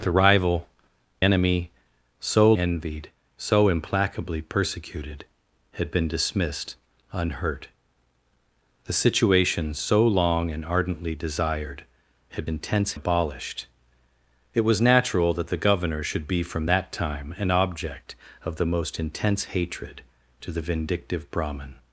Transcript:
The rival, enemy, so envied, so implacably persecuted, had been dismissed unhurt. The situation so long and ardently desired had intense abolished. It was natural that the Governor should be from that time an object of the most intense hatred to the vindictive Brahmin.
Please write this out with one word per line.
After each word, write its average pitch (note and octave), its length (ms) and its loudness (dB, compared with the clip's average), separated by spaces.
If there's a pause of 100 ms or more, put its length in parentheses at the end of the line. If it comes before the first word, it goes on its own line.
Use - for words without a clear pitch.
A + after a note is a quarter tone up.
The F#2+ 80 0
rival, F#2 580 6 (560)
enemy, F2+ 480 4 (480)
so A2 340 6
envied, E2+ 580 -2 (260)
so G#2 300 4
implacably F2 760 -2
persecuted, D#2 840 -6 (480)
had E2 180 -4
been E2+ 160 0
dismissed D#2+ 680 -4 (340)
unhurt. E2 560 -4 (1200)
The - 80 -6
situation F#2 800 2
so A2 320 2
long E2+ 420 2
and D#2 160 -6
ardently E2+ 520 -2
desired D#2 680 -4 (460)
had D#2 200 -8
intense G2+ 460 -2
abolished. - 760 -4 (880)
It A#2 80 2
was G#2+ 180 4
natural A2+ 540 4
that E2 140 -2
the E2+ 180 -2
Governor F2 380 2
should D#2 220 -4
be F2+ 160 0
from E2 260 -4
that F#2 260 0
time D2 480 -6
an F#2+ 100 0
object F2+ 640 -2 (320)
of E2+ 120 -6
the F2 80 0
most E2+ 340 -2
intense G2 460 -2
hatred - 560 -6 (400)
to F2 100 -10
the E2 100 -4
vindictive D#2+ 680 -4
Brahmin. C#2+ 460 -6 (140)